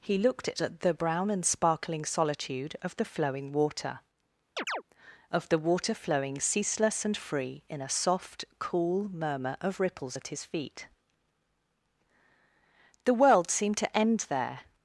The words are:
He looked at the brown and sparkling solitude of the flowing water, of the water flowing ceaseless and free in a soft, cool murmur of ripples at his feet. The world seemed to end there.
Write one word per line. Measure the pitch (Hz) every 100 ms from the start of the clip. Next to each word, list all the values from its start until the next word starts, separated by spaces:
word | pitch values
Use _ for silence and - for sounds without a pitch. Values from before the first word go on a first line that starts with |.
He | - 196
looked | 233 - -
at | - 170 170
the | 180
brown | 160 165 165 196
and | 196
sparkling | 170 - 165 160 - 160
solitude | 151 - 156 147 - 131 143 -
of | 180
the | -
flowing | 226 - 143 135 139
water, | 143 151 - 139 120 _ _ _ _ _ - - - - _ - - _
of | 170 -
the | 165
water | 160 175 -
flowing | 220 - 143 139 139
ceaseless | - 208 202 - 220 - 214
and | 208
free | - 147 127 139 _
in | 143
a | 135
soft, | - - 185 - - - _
cool | - 180 170 185 208
murmur | 170 160 139 131 139
of | 190 190
ripples | 185 - 131
at | - -
his | 143
feet. | - 170 139 - - _ _ _ _ _ _ _ _ _ _ _ _ _ _ _ _ _ _ _ _ _
The | -
world | 240 277 208 170
seemed | - 208 208
to | - 214
end | 220 226 -
there. | 135 123 127 - _